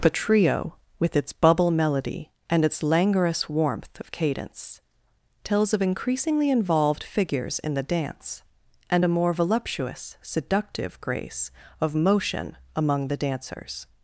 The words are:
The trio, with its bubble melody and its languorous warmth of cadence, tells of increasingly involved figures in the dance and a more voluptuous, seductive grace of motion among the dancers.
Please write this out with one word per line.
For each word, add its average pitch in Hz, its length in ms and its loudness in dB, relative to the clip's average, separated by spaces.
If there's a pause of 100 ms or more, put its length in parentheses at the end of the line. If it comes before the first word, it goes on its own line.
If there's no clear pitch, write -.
The 165 80 6
trio, 160 680 2 (200)
with - 180 -2
its 143 160 0
bubble 170 380 4
melody 151 640 -2 (180)
and 165 160 4
its - 160 -2
languorous 175 680 0
warmth 151 520 -4
of - 100 -12
cadence, - 720 -6 (640)
tells 208 320 2
of 190 80 -2
increasingly 262 680 0
involved 165 540 2
figures - 560 -2
in 151 160 -2
the 139 80 0
dance - 580 -6 (480)
and 175 160 4
a 175 40 4
more 170 260 2
voluptuous, 170 880 -2
seductive - 800 -4
grace - 480 -6 (320)
of 151 120 0
motion 160 640 0 (180)
among 143 340 0
the 139 100 -2
dancers. - 680 -6 (180)